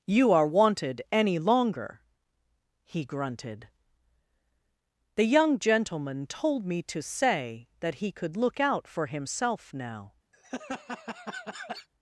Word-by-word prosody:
"'You 225 +4 +5
are 155 -4 +7
wanted 175 - +3
any 210 -6 +3
longer,' 230 +4 +1 0.8
he 160 -4 -6
grunted. 120 -5 -8 1.5
'The 210 - +4
young 300 +2 +5
gentleman 160 -12 0
told 285 - -2
me 175 -1 -3
to 160 - -7
say 130 - -1
that 165 -1 -4
he 205 0 -5
could 170 +1 -8
look 245 +3 0
out 280 -2 +1
for 160 -3 -4
himself 155 - -4
now. 115 -6 -11
175 Hz, 110 wpm, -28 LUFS, 140-225 Hz, 1.5 s, are